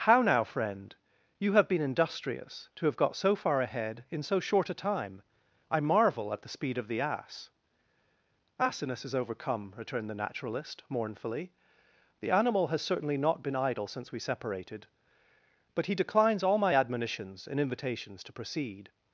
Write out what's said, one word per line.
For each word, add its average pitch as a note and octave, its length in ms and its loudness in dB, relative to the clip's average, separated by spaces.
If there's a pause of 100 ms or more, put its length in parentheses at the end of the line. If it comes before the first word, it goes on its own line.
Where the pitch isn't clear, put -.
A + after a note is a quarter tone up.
How B3 180 8
now, C3+ 200 6
friend; G2+ 520 -4 (420)
you G3 160 0
have G#3 140 6
been E3+ 160 0
industrious - 920 -2
to E3 100 0
have C#3+ 100 0
got C#3+ 180 2
so G3+ 200 2
far D3 260 0
ahead A2+ 480 -4
in D3 140 -4
so G3 160 0
short F#3+ 320 2
a - 40 -4
time. A2 460 -4 (480)
I D#3 100 2
marvel D3+ 540 4
at G#2 80 -6
the - 80 -14
speed B2+ 300 -2
of G#2+ 80 -6
the A2+ 120 -2
ass!" - 520 -6 (1080)
"Asinus D3 460 -2
is B2+ 80 -6
overcome," A2+ 640 -2
returned A2+ 320 -4
the G#2+ 60 -4
naturalist, A#2 760 -6
mournfully. A#2 600 -4 (680)
"The - 120 -2
animal G3 380 4
has D3+ 120 0
certainly D#3 340 -2
not D3 280 2
been C#3+ 120 -2
idle C3 300 0
since - 260 -12
we B2 60 -8
separated, G#2+ 680 -6 (880)
but E3 100 0
he G3 80 0
declines G#3+ 480 4
all F#3+ 160 2
my G3 180 4
admonitions A#2 720 0
and C#3 140 -2
invitations B2 640 -4
to - 80 -16
proceed. A2 600 -8 (220)